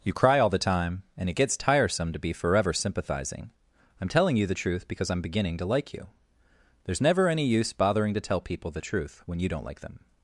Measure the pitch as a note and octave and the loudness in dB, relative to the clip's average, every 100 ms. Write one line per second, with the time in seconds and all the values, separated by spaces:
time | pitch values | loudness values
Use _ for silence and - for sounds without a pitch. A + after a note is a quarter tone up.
0 | G#2 - B2+ C#3 A2 F#2+ - F2+ E2+ F#2 | -2 4 4 6 4 2 2 0 0 -4
1 | - - F2+ E2+ C3+ - - C#3+ A#2 - | -10 -4 -4 0 0 2 2 4 2 0
2 | E2 D#2 E2 D#2+ F2 G2 F#2 D#2+ G2 - | -4 -2 -4 -2 2 4 2 -2 -2 -4
3 | - C#2 C#2 - - _ _ _ _ _ | -4 -6 -6 -10 -14 _ _ _ _ _
4 | F#2+ D#3 F#3+ A#2 F#2+ F#2+ F#2 F2 - - | 0 2 4 2 0 0 -2 -2 -6 -6
5 | F#2 F2+ E2 G2 F#2+ E2+ F2+ C3+ - - | -2 -2 -2 -2 -2 -2 -2 -2 -4 -14
6 | G2+ _ _ _ _ _ _ _ - F2+ | -16 _ _ _ _ _ _ _ -6 2
7 | C#3+ F3+ F#3 D#3 C#3 A2+ A2+ - G2 G#2 | 2 4 2 2 2 2 0 2 2 4
8 | G#2+ G#2 - F#2 - F2 E2+ D#2 - G2+ | 0 -2 -2 -2 -2 -6 -6 -8 -4 -4
9 | D2 - - E2+ F2+ D#2+ A1+ - - - | -4 -10 -8 -4 -2 -4 -8 -12 -16 -16
10 | _ _ | _ _